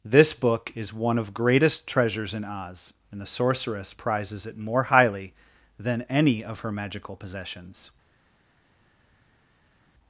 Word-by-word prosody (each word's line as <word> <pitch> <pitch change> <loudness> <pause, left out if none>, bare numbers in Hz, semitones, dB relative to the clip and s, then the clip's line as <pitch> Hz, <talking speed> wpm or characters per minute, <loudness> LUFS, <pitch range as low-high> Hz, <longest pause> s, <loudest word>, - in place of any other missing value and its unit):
This 150 +8 +8
Book 115 -2 -1
is 110 -2 -8
one 115 +1 0
of 105 -3 -7
greatest 130 +7 +4
treasures 110 -5 0
in 110 -1 -6
Oz, 95 -4 -9 0.2
and 100 -1 -12
the 100 - -11
Sorceress 125 -6 -1
prizes 105 0 -4
it 115 - -12
more 115 +5 0
highly 105 -8 +4 0.4
than 120 +2 -3
any 135 -5 +3
of 115 -1 -11
her 115 - -5
magical 105 -1 -9
possessions. 95 -2 -9
110 Hz, 130 wpm, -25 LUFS, 100-125 Hz, 0.4 s, This